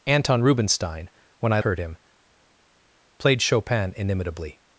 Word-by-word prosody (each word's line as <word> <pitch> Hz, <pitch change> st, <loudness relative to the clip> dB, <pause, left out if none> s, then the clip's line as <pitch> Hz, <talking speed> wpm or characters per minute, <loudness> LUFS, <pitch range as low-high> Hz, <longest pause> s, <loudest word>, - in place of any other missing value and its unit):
Anton 140 Hz, -3 st, +3 dB
Rubinstein, 100 Hz, -, +1 dB, 0.3 s
when 115 Hz, -2 st, +1 dB
I 105 Hz, -, +2 dB
heard 105 Hz, -4 st, -1 dB
him, 85 Hz, -2 st, -9 dB, 1.2 s
played 135 Hz, -4 st, +3 dB
Chopin 110 Hz, -4 st, +1 dB
inimitably. 90 Hz, -6 st, -6 dB
105 Hz, 115 wpm, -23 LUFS, 90-120 Hz, 1.2 s, Anton